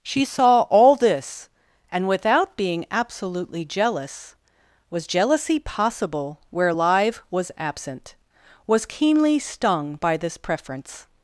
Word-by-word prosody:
She 275 0 0
saw 245 -2 +5
all 240 +7 +7
this, 230 - -1 0.4
and 180 +1 -2
without 225 - +1
being 175 -5 -3
absolutely 180 -7 -5
jealous, 195 -4 -4 0.5
was 170 -1 -6
jealousy 305 - +1
possible 180 - -4
where 175 0 0
live 185 +7 +2
was 180 0 -4
absent? 145 -4 -9 0.5
was 225 0 +1
keenly 305 -1 +2
stung 150 - -2
by 165 +1 0
this 165 0 -7
preference. 140 -5 -9
185 Hz, 115 wpm, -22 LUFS, 165-235 Hz, 0.5 s, all